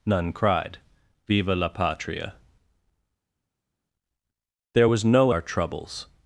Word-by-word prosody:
None 90 -5 -1
cried" - - -1 0.5
Viva 100 -2 +1
la 85 -2 -1
Patria!" - - -5 2.4
There 120 -1 +6
was 115 -1 +1
no 130 +2 +6
our 85 - +1
troubles. 85 - -6
105 Hz, 95 wpm, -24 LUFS, 90-115 Hz, 2.4 s, There